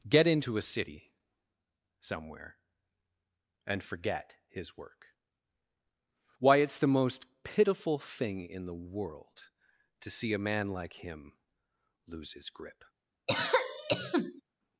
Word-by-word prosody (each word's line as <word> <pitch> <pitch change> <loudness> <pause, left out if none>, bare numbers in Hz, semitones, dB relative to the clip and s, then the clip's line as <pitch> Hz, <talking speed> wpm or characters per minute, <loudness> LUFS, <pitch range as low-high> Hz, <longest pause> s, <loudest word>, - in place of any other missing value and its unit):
Get 155 +2 +9
into 145 -9 +3
a 105 - -1
city 75 0 -3 0.9
somewhere 80 -1 -10 1.1
and 100 -2 -3
forget - - -6
his - - -12
work. - - -20 1.3
Why, 135 +2 +8
it's 145 -1 +6
the 150 - +3
most 130 -1 +1
pitiful 195 -7 +2
thing 100 -10 -6
in 95 0 -11
the 85 -1 -10
world 100 +4 -11 0.5
to - - -9
see 115 -3 +2
a 105 - 0
man 105 0 -1
like 90 -4 -9
him 75 -4 -14 0.7
lose 80 -3 -6
his - - -6
grip." - - -18
105 Hz, 110 wpm, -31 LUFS, 90-140 Hz, 1.3 s, Get